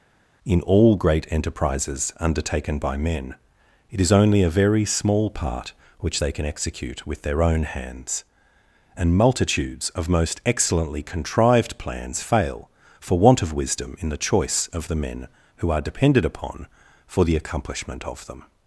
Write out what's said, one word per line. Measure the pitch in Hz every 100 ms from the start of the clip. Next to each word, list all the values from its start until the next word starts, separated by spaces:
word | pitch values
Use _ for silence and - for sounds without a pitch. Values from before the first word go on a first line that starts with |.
| _ _ _ _
In | - 87
all | - 98 117
great | 101 87 78 -
enterprises | 78 78 - 76 67 - 69 - -
undertaken | 82 76 - 76 78 73
by | 69 67
men, | 80 78 65 - _ _ _ _ _
it | 95
is | 90
only | 101 107 104
a | 87
very | 90 101 107 104
small | - 104 104 107
part | - 85 62 - _ _ _
which | 85 -
they | 73
can | -
execute | 76 - 85 - 67 -
with | - 76
their | 76 73
own | 82 80
hands, | 76 69 64 62 64 - _ _ _ _ _ _ _
and | - 85 90
multitudes | 123 127 92 - 65 65 -
of | - 82
most | 87 82 -
excellently | - - - 87 80 76
contrived | - 82 76 - 117 120 110 -
plans | - 62 62 -
fail | - 113 76 58 - _ _ _
for | - 90
want | 110 127
of | 87
wisdom | 73 67 - 67 -
in | 82
the | 73
choice | - 104 73 - -
of | 87 -
the | 80
men | 67 62 64 _ _ _
who | 87
are | 78
depended | 73 - 139 127
upon | 82 - - - 76 _ _ _ _
for | -
the | 85 78
accomplishment | - 76 - - - 65
of | 62 62 -
them. | 62 - _